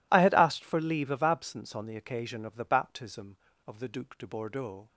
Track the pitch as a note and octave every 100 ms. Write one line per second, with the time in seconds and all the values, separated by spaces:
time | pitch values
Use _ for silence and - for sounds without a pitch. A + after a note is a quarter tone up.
0 | _ F#3 F#3+ G3 E3 - - E3 D#3+ D#3+
1 | C3+ C3+ D#3 D#3+ - B2 A2 A2 A2 A2
2 | - B2 A#2 A#2 A2 A2 A#2 C3 - -
3 | A2+ - G2 G2 _ _ - G#2+ B2 B2
4 | B2+ - G#2 A2 G#2+ C3+ A#2+ F#2+ A2